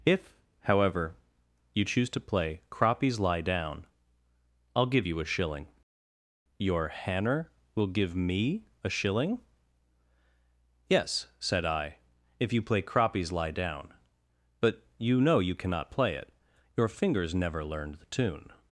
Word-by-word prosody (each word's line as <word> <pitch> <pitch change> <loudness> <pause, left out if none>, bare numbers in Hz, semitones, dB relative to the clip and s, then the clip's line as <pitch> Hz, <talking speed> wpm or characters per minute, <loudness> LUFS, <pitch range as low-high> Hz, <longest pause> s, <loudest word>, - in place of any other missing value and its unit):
If, 185 +3 +3 0.3
however, 95 -5 +3 0.6
you 100 - +2
choose 125 +5 +2
to - - -2
play 85 -7 -2
'Croppies 120 +1 +3
Lie 90 -4 +2
Down,' 80 -3 -2 0.9
I'll 125 - +5
give 125 -6 +3
you 85 -2 -2
a 80 - -2
shilling." 75 -6 -2 0.9
"Your 85 -5 +1
hanner 115 - -1 0.2
will 105 -2 +2
give 95 -2 0
me 105 - 0 0.2
a - - -1
shilling?" 115 - +1 1.5
"Yes," 60 0 +3
said 85 +6 +1
I, 75 -4 -2 0.4
"if - - +1
you 120 -1 +3
play 110 -2 +1
'Croppies 105 -6 +2
Lie 85 -3 -1
Down': 80 -4 -5 0.6
but - - +2 0.2
you 125 +2 +3
know 160 +4 +7
you 90 0 +1
cannot 85 -4 -4
play - - +2
it, - - -10 0.4
your 115 -1 +3
fingers 100 - 0
never 85 -4 -1
learned 75 -1 -7
the 80 +4 -23
tune." - - -2
95 Hz, 140 wpm, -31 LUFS, 80-115 Hz, 1.5 s, know